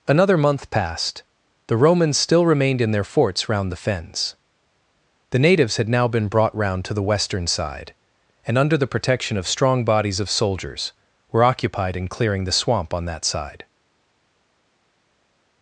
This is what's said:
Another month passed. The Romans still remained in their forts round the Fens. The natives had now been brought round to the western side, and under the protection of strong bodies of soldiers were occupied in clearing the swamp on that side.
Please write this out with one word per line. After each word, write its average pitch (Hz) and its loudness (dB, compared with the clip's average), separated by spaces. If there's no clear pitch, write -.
Another 185 4
month 143 0
passed. 85 -4
The 117 0
Romans 160 4
still 170 2
remained 135 2
in 110 2
their 104 0
forts 107 0
round 98 -2
the 82 -10
Fens. 85 -4
The 127 0
natives 151 4
had 110 0
now 123 2
been 113 0
brought 107 2
round 95 -2
to - -8
the 104 -2
western 98 -2
side, 73 -6
and 117 0
under 151 2
the 131 0
protection 123 -2
of 92 -2
strong 131 0
bodies 104 0
of 104 -4
soldiers 90 -4
were 113 4
occupied 98 0
in 90 -4
clearing 98 -2
the 90 -4
swamp 101 -2
on 87 -4
that 82 -8
side. - -6